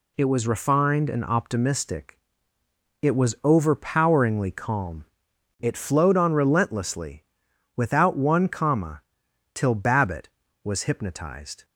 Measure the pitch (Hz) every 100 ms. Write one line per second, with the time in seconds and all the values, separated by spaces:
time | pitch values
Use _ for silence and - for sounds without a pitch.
0 | _ - 135 131 113 110 - 143 143 147
1 | 151 120 - 117 - 120 127 139 - 82
2 | - _ _ _ _ _ _ _ _ _
3 | 147 127 123 - 143 165 151 139 - 160
4 | 165 156 117 107 95 - - 104 90 80
5 | - _ _ _ _ _ 120 - - 143
6 | 180 185 170 151 139 160 196 107 92 87
7 | 78 78 _ _ _ _ _ - 117 143
8 | 180 - 139 165 185 - 156 123 82 76
9 | _ _ _ _ _ - 131 110 120 131
10 | 110 76 - _ _ _ 101 101 - 143
11 | 98 - 80 65 76 - _